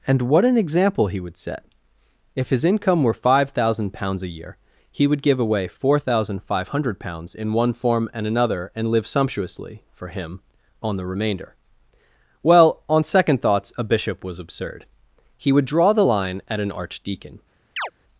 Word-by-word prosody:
And 135 -1 +3
what 155 - +5
an 250 -1 +4
example 185 - +2
he 95 +1 -5
would 90 -1 -11
set! 85 - -9 0.7
If 130 - -3
his 130 +2 +1
income 185 -4 +3
were 115 -3 +3
five 135 +3 +3
thousand 115 -5 -1
pounds 95 -2 -5
a - - -5
year, 80 -2 -13 0.3
he 145 - +2
would 145 0 0
give 140 -2 +3
away 110 -5 0
four 140 +10 +1
thousand 110 -8 -2
five - - -3
hundred 135 -8 -3
pounds 85 0 -9
in 110 0 -5
one 120 +2 +1
form 115 -1 0
and 110 -2 -5
another, 110 -5 -1
and 115 0 -3
live 115 -1 +1
sumptuously 130 -10 -3
(for 90 - -12
him) 90 0 -9 0.4
on 105 -2 -3
the 90 -1 -6
remainder. 95 +1 -4 0.9
Well, 170 -1 +7
on 155 +1 +4
second 155 -5 +3
thoughts, 100 -1 +1
a 120 - -2
bishop 110 -3 -1
was 90 -1 -8
absurd. 85 - -9 0.5
He 140 - +1
would 140 0 +4
draw 170 +8 +4
the 210 -2 +4
line 95 - 0
at 110 -2 -3
an 100 -1 -2
archdeacon. 95 +1 -9
115 Hz, 180 wpm, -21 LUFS, 95-140 Hz, 0.9 s, Well